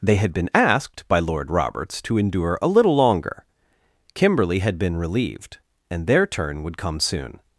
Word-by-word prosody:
They 105 Hz, -, +4 dB
had 100 Hz, -3 st, 0 dB
been 90 Hz, +1 st, -3 dB
asked -, -, +2 dB
by -, -, +3 dB
Lord 80 Hz, -4 st, -4 dB
Roberts -, -, -3 dB
to 115 Hz, -, -2 dB
endure 95 Hz, -4 st, -1 dB
a 155 Hz, -, +2 dB
little 200 Hz, -4 st, +5 dB
longer; 120 Hz, -, +1 dB, 0.7 s
Kimberley 135 Hz, -, +2 dB
had 100 Hz, -3 st, -2 dB
been 85 Hz, -1 st, -2 dB
relieved, 85 Hz, +8 st, -5 dB, 0.3 s
and 85 Hz, -2 st, -6 dB
their 190 Hz, +2 st, +5 dB
turn 75 Hz, -, -6 dB
would 85 Hz, 0 st, -9 dB
come 80 Hz, -5 st, -6 dB
soon. -, -, -2 dB
90 Hz, 175 wpm, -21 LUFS, 85-115 Hz, 0.7 s, little